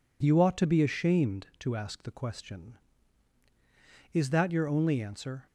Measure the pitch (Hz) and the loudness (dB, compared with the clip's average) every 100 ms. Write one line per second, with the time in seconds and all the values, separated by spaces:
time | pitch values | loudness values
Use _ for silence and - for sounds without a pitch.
0 | _ _ 143 156 180 180 170 165 143 - | _ _ 2 4 4 2 2 4 2 0
1 | 170 180 127 98 - _ 131 110 104 - | 2 2 2 -2 -12 _ -6 -4 -8 -10
2 | - - 120 - - 98 90 117 _ _ | -12 -8 -8 -8 -12 -14 -14 -20 _ _
3 | _ _ _ _ _ _ _ _ - - | _ _ _ _ _ _ _ _ -20 -20
4 | _ 170 135 160 180 165 151 147 160 135 | _ -4 0 0 2 0 0 0 2 0
5 | 104 101 135 131 - | -4 -8 -10 -12 -14